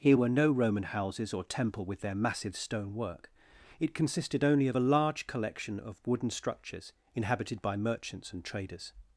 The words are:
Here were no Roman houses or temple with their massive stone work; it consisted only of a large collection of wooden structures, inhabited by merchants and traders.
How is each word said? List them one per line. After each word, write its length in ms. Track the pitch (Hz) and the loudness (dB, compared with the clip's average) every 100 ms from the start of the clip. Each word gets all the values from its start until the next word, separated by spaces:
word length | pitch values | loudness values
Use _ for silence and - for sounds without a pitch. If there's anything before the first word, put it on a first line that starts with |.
Here 160 | 147 131 | 8 8
were 140 | 123 | 6
no 200 | 127 151 | 6 4
Roman 340 | 127 117 104 | 4 4 2
houses 500 | 95 107 98 95 107 | -2 -2 -2 -4 -4
or 100 | 98 | -4
temple 400 | 92 - 117 110 | -4 -2 -2 -2
with 160 | 92 95 | -6 -4
their 160 | 101 98 | -4 -2
massive 400 | 117 - 104 90 | -2 -2 -8 -8
stone 380 | - 113 101 | -6 -6 -6
work; 360 | 104 107 76 - _ _ - - - | -6 -6 -8 -18 _ _ -20 -20 -4
it 140 | 160 | -4
consisted 520 | - 156 - - 139 147 | 0 0 0 -2 2 4
only 200 | 147 135 | 6 4
of 120 | 123 | 4
a 40 | |
large 460 | 127 147 151 147 - | 4 4 2 -2 -8
collection 540 | 127 107 - - 101 | -4 -4 -6 -8 -8
of 200 | 113 95 - | -8 -8 -2
wooden 240 | 123 120 | 0 0
structures, 600 | - - - - - - _ _ - | -4 -6 -6 -12 -14 -14 _ _ -4
inhabited 440 | 107 120 107 110 | -2 -2 -2 -4
by 160 | 101 101 | -4 -2
merchants 560 | 110 113 - 95 - | -2 -2 -8 -12 -12
and 120 | 90 | -12
traders. 480 | - 104 95 87 - - - | -8 -8 -8 -12 -16 -18 -20